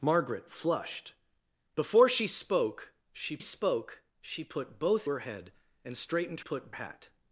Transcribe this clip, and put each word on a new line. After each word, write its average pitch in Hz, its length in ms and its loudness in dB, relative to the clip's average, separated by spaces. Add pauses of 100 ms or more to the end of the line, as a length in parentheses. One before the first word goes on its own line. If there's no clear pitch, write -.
Margaret 135 460 0
flushed. - 640 -4 (640)
Before 220 340 6
she - 160 4
spoke - 680 0 (220)
she - 240 -8
spoke - 640 -2 (200)
she - 220 -10
put 131 340 -8
both 190 320 0
her 143 120 -2
head 104 340 -10 (320)
and 123 120 -8
straightened 170 440 -2
put 127 340 -8
hat. - 360 -14 (220)